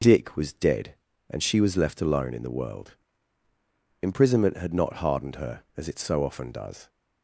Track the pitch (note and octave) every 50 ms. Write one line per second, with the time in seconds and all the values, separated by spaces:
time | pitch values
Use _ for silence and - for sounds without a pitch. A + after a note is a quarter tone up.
0 | - A#2 A2+ - - - - F2 D#2 D2 - _ - D#2+ C2 G#1 G1+ - - _
1 | _ _ _ _ _ _ - D2+ - - - G#2+ G#2 G2+ F2+ F#2 D#2+ C#2+ - -
2 | E2 D#2 D2 C#2+ C2 B1 A#1+ A1+ A#1 B1 A#1+ C2 B1 A1+ G1+ G1+ G1+ - - _
3 | _ _ _ _ _ _ _ _ _ _ _ _ _ _ _ _ _ _ _ _
4 | - F#2+ F#2+ - C#3 B2+ B2 A#2 G#2 F#2+ - D#2+ F2 F2 E2 F2+ E2+ - - -
5 | F2 D#2 C#2 C2 B1+ C#2 C2 - C#2+ A#1+ A1+ - _ _ _ - D#2 D#2+ - -
6 | - - F2 D2 C#2+ C2+ - - B1+ A#1+ A1+ G#1+ G1+ G1+ G1+ - - _ _ _
7 | _ _ _ _